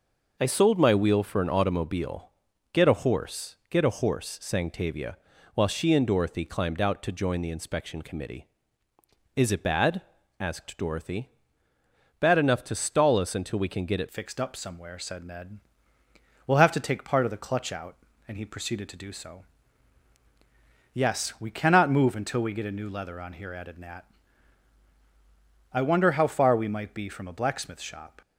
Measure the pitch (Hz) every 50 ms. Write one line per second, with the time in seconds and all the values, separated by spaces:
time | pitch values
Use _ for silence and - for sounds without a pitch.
0 | _ _ _ _ _ _ _ _ 131 131 - - 196 220 226 185 156 120 107 98
1 | 104 104 104 101 101 - - 104 90 80 76 95 98 95 90 85 82 80 - 87
2 | 78 - - - - _ _ _ _ _ _ _ _ _ - 170 175 156 117 -
3 | - 135 107 80 - - - - - - - _ _ _ - 170 160 123 - -
4 | 131 110 80 - - - - - - - - 95 85 85 - - 92 82 73 73
5 | 67 58 98 _ _ _ _ _ - _ _ - 107 98 - - - 165 160 147
6 | 127 107 101 92 85 82 - 90 82 - - - 92 82 80 80 101 101 95 -
7 | - - 92 - 98 92 90 87 87 85 82 82 - - - 82 - - - 80
8 | 78 - - 78 67 58 60 - - _ _ _ _ _ _ _ _ _ _ _
9 | _ _ _ _ _ _ _ - 127 107 104 85 - 90 80 82 107 160 170 185
10 | _ _ _ _ _ _ _ _ 95 87 80 - _ - - - 98 82 78 80
11 | - - 90 104 127 _ _ _ _ _ _ _ _ _ _ _ _ _ _ _
12 | _ _ _ _ 151 160 175 165 147 135 123 117 - - 110 - - - _ 151
13 | 151 151 127 101 90 - - 101 90 - - 104 98 92 - 104 90 82 101 90
14 | 85 - - - 98 - - - 127 127 - - - 98 87 87 87 85 90 90
15 | - - 92 90 87 87 87 87 90 92 104 101 _ _ _ _ _ _ _ _
16 | _ _ _ - _ _ _ _ _ - 135 139 160 160 - 151 - - 135 -
17 | - - - 135 123 113 107 104 - - 127 127 - - - 82 80 90 - _
18 | _ _ _ _ _ - 110 101 107 101 - 107 - - 117 101 101 90 - 87
19 | 95 98 95 - - 87 87 92 98 _ _ _ _ _ _ _ _ _ _ _
20 | _ _ _ _ _ _ _ _ _ _ _ _ _ _ _ _ _ _ _ 123
21 | 131 117 - - - - - - 110 113 - - - 160 175 185 170 143 135 143
22 | 135 123 117 110 101 - - 123 113 113 101 113 107 104 98 101 107 104 98 101
23 | 98 90 85 87 87 90 87 85 98 95 90 90 87 87 82 85 87 87 87 92
24 | - _ _ _ _ _ _ _ _ _ _ _ _ _ _ _ _ _ _ _
25 | _ _ _ _ _ _ _ _ _ _ _ _ _ _ - 127 135 139 170 180
26 | 185 180 139 143 160 147 - - 139 127 123 110 110 107 104 107 104 101 _ 107
27 | 101 98 - - 98 90 87 - 117 135 139 - - - 85 - - - - 78
28 | 78 80 _ - _ _ _